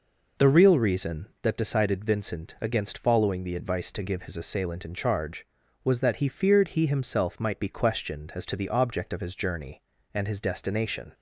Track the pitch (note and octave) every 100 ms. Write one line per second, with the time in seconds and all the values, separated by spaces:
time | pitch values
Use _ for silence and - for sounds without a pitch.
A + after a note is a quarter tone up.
0 | _ _ _ _ C#3 D3 G3 D#3 A2 F#2
1 | E2 D#2+ G2 _ A2+ - A2 A2+ G#2 G2
2 | G#2+ G#2 - E2 - - A2 A2+ G#2 -
3 | B2 A#2 G#2 F#2 F#2 F2 F2 F#2 - -
4 | F#2 F2+ - E2 - G2+ F2+ F2 E2 F2
5 | B2 F#2+ D#2 - - _ _ _ C3 B2
6 | B2+ G#2+ C#3 - F#3+ G3+ G3 D#3+ D#3 C#3
7 | B2+ A2+ F2+ - A2+ G2+ G2+ - A2+ -
8 | - D2 D#2 F2+ - F#2+ F#2+ A#2+ B2 F#2+
9 | - F2+ F2 - F#2 E2+ C#2 - _ _
10 | _ G#2 G2+ G2+ G2 F2 - G#2+ A2 -
11 | - _